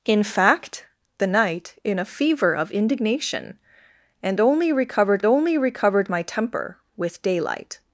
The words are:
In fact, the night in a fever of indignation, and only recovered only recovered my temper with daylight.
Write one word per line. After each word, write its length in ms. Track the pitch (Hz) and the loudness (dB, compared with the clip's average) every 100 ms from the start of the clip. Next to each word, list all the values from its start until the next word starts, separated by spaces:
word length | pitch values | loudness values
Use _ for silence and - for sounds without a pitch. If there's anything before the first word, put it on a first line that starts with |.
In 180 | - 214 | 2 2
fact, 600 | 208 - 196 330 - - - _ _ _ | 2 4 4 4 -2 -18 -20 _ _ _
the 80 | 196 | 0
night 500 | 202 202 170 - _ | 2 0 -4 -10 _
in 140 | - 190 | -4 -4
a 60 | |
fever 500 | 180 - 294 302 180 | -6 -2 -2 2 0
of 160 | 156 160 | 0 -4
indignation, 880 | 202 220 277 214 269 - - - - _ _ _ _ _ _ | -2 -2 0 -2 -2 -4 -8 -10 -20 _ _ _ _ _ _
and 180 | 185 190 | -4 2
only 320 | 226 302 339 | 2 4 2
recovered 520 | 269 254 - 202 196 208 | 0 0 0 2 4 4
only 320 | 269 330 320 | 2 2 0
recovered 520 | 262 254 208 196 196 | 0 0 2 2 0
my 120 | 175 | -4
temper 560 | 170 - 226 - - - _ | -4 -4 -4 -4 -8 -14 _
with 280 | - 175 - | -6 -6 -4
daylight. 560 | 190 175 147 57 - - _ | -2 -2 -2 -6 -10 -20 _